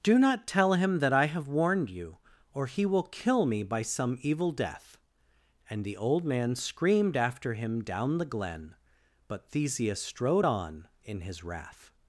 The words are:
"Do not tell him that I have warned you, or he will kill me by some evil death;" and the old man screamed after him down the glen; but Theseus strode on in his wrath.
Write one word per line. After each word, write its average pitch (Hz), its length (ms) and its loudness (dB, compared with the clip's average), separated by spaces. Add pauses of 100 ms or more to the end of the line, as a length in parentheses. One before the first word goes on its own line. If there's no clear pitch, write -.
"Do 220 140 6
not 262 300 4
tell 190 260 4
him 185 260 4
that 135 140 4
I 139 140 6
have 151 200 -4
warned 160 420 2
you, 87 280 -10 (360)
or 139 120 -2
he 202 200 -2
will 190 180 2
kill 233 420 0
me 110 180 0
by 113 200 -2
some 123 380 -2
evil 156 300 0
death;" 120 460 -6 (720)
and 104 160 -4
the 101 100 -6
old 135 300 0
man 123 300 0
screamed 196 600 0
after 123 380 -2
him 113 300 -4
down 113 340 -2
the 170 80 -2
glen; 87 500 -8 (520)
but - 220 -10
Theseus 127 520 -2
strode 175 440 0
on 87 440 -2 (160)
in 104 180 -8
his 87 220 -10
wrath. - 480 -12 (160)